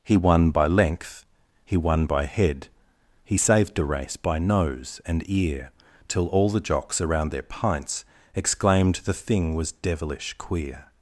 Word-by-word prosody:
He 105 - +4
won 85 -3 +5
by 75 0 +3
length, 90 -2 +1 0.4
he 90 - 0
won 80 -1 +2
by 70 -1 0
head, 75 -6 -1 0.6
he 95 - -1
saved 105 -1 +4
the - - +1
race 70 -2 -4
by 85 -3 -2
nose, 80 -9 -1
and 80 -2 -2
ear, 80 -10 -2 0.4
Till 85 -1 0
all 95 +3 +3
the 110 0 0
jocks, - - -1
around 80 -1 -1
their - - -5
pints, - - -3 0.3
exclaimed 95 -3 +3
the 100 - -1
thing 95 -5 -1
was 80 0 -3
devilish 80 -4 -5
queer. 70 -6 -7
85 Hz, 160 wpm, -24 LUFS, 75-95 Hz, 0.6 s, won